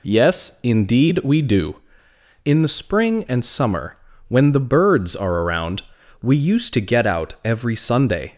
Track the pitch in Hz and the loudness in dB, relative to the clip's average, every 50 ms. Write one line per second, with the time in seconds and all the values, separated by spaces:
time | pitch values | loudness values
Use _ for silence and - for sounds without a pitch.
0 | - 95 104 110 123 170 185 - - - - _ - 123 113 110 104 95 117 123 | -4 0 2 4 4 4 2 0 -6 -10 -12 _ -2 0 2 2 2 2 2 2
1 | 147 165 170 170 - 135 147 160 151 120 104 98 78 78 - - _ _ _ _ | 2 2 0 0 0 0 0 0 2 2 2 2 0 -2 -8 -14 _ _ _ _
2 | _ _ _ _ _ _ _ _ _ 147 147 160 160 147 - - - - 196 214 | _ _ _ _ _ _ _ _ _ 0 2 2 2 0 -2 -6 -6 -4 -2 0
3 | 226 226 226 226 - - 127 123 120 - - - 143 113 95 76 64 90 - _ | 0 0 -2 -4 -4 -4 -4 -4 -4 -4 -4 -2 -2 -2 -2 -4 -6 -12 -18 _
4 | - - - - - - 117 127 143 143 139 139 135 120 131 151 185 208 185 123 | -20 -20 -20 -20 -10 0 2 4 4 4 2 0 0 2 2 2 4 4 2 2
5 | 92 85 - - 98 92 87 85 85 85 85 85 82 85 92 98 - - - _ | 0 -2 -6 -4 -2 -2 -2 0 0 -2 -2 -2 -4 -4 -6 -8 -10 -16 -20 _
6 | _ - - _ - 120 139 147 143 170 214 240 - - - 120 104 - 117 120 | _ -20 -18 _ 0 0 0 2 2 0 0 0 -2 -2 -2 -2 -2 0 0 0
7 | 110 107 87 85 80 - - _ - 110 117 113 120 120 113 113 - - 120 127 | 0 0 -2 -2 -6 -8 -12 _ -4 -4 -4 -2 -2 -4 -4 -4 -2 0 2 2
8 | 139 110 90 80 65 - - | 2 2 0 -4 -6 -10 -14